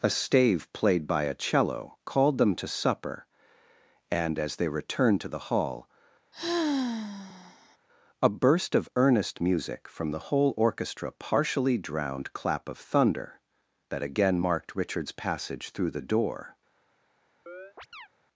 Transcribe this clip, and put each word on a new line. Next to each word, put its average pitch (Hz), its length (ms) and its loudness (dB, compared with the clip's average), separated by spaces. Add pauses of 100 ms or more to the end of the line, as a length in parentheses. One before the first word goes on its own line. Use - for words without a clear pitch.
A 110 60 4
stave 120 640 2
played 90 320 2
by 78 180 0
a 71 120 -2
'cello 90 680 -2
called 139 320 2
them 110 180 4
to - 120 -8
supper, - 600 -4 (800)
and, 82 300 0
as 76 160 -2
they 87 120 0
returned 85 540 2
to - 80 -8
the 71 200 -8
hall, 71 380 -2 (2250)
a 131 80 4
burst 135 460 2
of 117 200 2
earnest 123 460 4
music 85 480 0
from 78 220 -4
the 78 80 -4
whole 139 400 2
orchestra - 560 0
partially 131 680 0
drowned 73 540 -4
clap - 360 -4
of 67 100 -10
thunder 101 640 0 (500)
that 69 120 -4
again 92 380 2
marked 87 380 -2
Richard's 87 360 -4
passage - 600 -6
through 90 180 -2
the 69 120 -6
door. 95 540 -4 (1800)